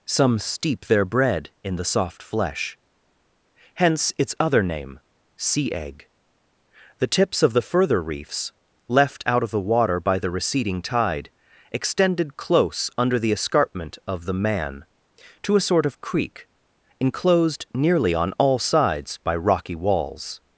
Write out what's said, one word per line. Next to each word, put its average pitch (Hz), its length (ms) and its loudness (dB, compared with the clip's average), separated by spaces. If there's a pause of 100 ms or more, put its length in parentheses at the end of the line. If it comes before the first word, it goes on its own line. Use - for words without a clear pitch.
Some 123 340 2
steep - 460 -6
their 104 200 4
bread 107 460 0 (120)
in 95 120 -4
the 87 100 -4
soft 92 380 -2
flesh. - 540 -4 (960)
Hence 165 420 2
its - 220 -2
other 139 240 4
name, 71 360 -6 (380)
"Sea - 340 -2
egg." 76 380 -8 (920)
The 131 80 0
tips - 340 0
of 127 120 4
the 120 80 4
further 147 420 0
reefs, 76 480 -8 (360)
left 135 380 2
out 120 180 2
of 107 80 -4
the 110 80 0
water 98 400 2
by 95 200 0
the 92 120 -2
receding 92 500 -2
tide, 90 500 -2 (400)
extended 175 640 0
close - 600 0
under 123 220 2
the 110 120 0
escarpment 101 680 -2 (100)
of 90 180 -6
"The 92 80 -2
Man" 90 520 -2 (580)
to 202 120 2
a 196 60 4
sort 165 240 2
of - 160 -4
creek, - 480 -6 (500)
enclosed 165 760 0
nearly 135 400 2
on 87 240 0
all 135 200 4
sides 92 600 0
by 85 160 -2
rocky 87 400 0
walls. 80 680 -4 (160)